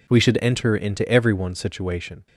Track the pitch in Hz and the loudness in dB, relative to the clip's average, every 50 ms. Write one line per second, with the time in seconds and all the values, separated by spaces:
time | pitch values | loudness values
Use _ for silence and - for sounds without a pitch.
0 | _ _ 120 117 - 131 110 - - 120 123 - - 117 107 101 - 104 98 - | _ _ 4 4 4 4 2 2 0 0 -2 0 0 0 0 0 -2 -4 -2 -4
1 | - - 123 123 117 117 104 92 92 90 90 - - 87 - - 95 90 90 87 | -2 2 2 4 4 2 0 0 -4 -6 -6 -6 -8 -8 -8 -6 -6 -4 -4 -6
2 | - - 82 69 - _ _ | -8 -12 -18 -20 -20 _ _